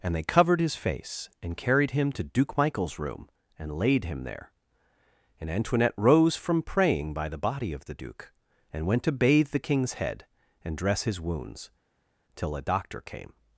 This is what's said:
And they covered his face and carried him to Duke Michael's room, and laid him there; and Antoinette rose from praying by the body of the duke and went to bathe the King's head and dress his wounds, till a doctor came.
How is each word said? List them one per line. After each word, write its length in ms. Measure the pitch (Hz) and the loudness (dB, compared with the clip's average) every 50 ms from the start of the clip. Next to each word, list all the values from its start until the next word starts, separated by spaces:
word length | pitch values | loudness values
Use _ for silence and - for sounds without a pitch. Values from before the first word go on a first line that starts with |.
| - | -2
And 120 | 90 85 | -2 -2
they 80 | 80 78 | -2 -2
covered 360 | - - 170 175 165 175 165 | 4 6 6 6 6 4 2
his 160 | 170 156 - | 2 -2 -2
face 540 | - - - 73 - - - - - - - _ _ | -2 -4 -4 -4 -4 -8 -12 -12 -12 -14 -16 _ _
and 160 | - 87 85 | -8 -8 -8
carried 340 | - - 123 131 139 143 135 | -4 0 2 4 4 2 2
him 200 | 131 143 139 143 135 | 0 0 0 0 -2
to 100 | - 82 | -4 -6
Duke 340 | 73 _ 123 139 - - | -2 _ 0 0 2 2
Michael's 400 | - 143 156 - - 92 76 - | 2 2 2 2 -2 -4 -4 -4
room, 320 | - 76 69 - - - - _ _ _ _ _ - | -4 -6 -6 -6 -8 -14 -18 _ _ _ _ _ -10
and 180 | 80 76 73 | -8 -6 -4
laid 260 | 78 98 127 139 123 90 | 0 2 2 2 2 0
him 200 | 80 76 67 64 | -2 -6 -6 -6
there; 280 | 60 53 50 - - _ _ _ _ _ _ _ _ _ _ _ _ _ _ _ _ _ _ | -8 -10 -10 -14 -16 _ _ _ _ _ _ _ _ _ _ _ _ _ _ _ _ _ _
and 100 | 82 80 | -6 -4
Antoinette 440 | 82 101 110 - - 117 120 117 - | -2 -2 -2 0 2 2 2 2 2
rose 380 | - 104 120 151 160 160 165 - | 4 6 6 8 8 6 4 2
from 280 | - - - 170 165 - | -2 -2 0 0 0 0
praying 500 | - - 196 190 175 104 71 73 - - | 0 0 2 2 2 2 0 -2 -4 -4
by 160 | 151 156 76 | -4 -4 -4
the 80 | 78 | -4
body 360 | 76 - 107 135 139 131 90 73 | -2 -4 -4 -2 -2 -6 -6 -6
of 120 | 69 - | -8 -8
the 80 | - 69 | -12 -12
duke 400 | - 67 58 - - - - _ _ _ _ _ _ _ _ | -10 -10 -14 -12 -14 -20 -20 _ _ _ _ _ _ _ _
and 140 | - 78 80 | -6 -2 0
went 180 | 90 110 127 - | 2 0 2 2
to 80 | 165 | -2
bathe 360 | 143 123 127 123 147 151 151 - | 0 2 4 6 6 6 4 2
the 120 | - 139 | -2 -4
King's 340 | - - 147 135 127 123 - | 0 0 0 2 2 -2 -2
head 320 | - - 62 52 - - _ _ _ _ _ _ _ _ | -4 -4 -4 -4 -8 -14 _ _ _ _ _ _ _ _
and 140 | 85 80 73 | -6 -4 -2
dress 260 | 87 101 98 - - | 0 0 0 0 0
his 160 | 113 101 87 | -4 -4 -4
wounds, 500 | 80 85 85 76 58 53 55 - - - _ _ _ _ _ _ _ _ _ _ _ _ _ | -4 -4 -4 -4 -6 -10 -12 -16 -18 -20 _ _ _ _ _ _ _ _ _ _ _ _ _
till 220 | - - 78 73 | -6 -6 -4 -4
a 60 | 71 | -4
doctor 380 | 67 - 90 98 - _ - - | -2 -2 -2 -2 -2 _ -12 -12
came. 340 | _ - - - 50 - - _ _ _ _ | _ -12 -14 -12 -14 -16 -20 _ _ _ _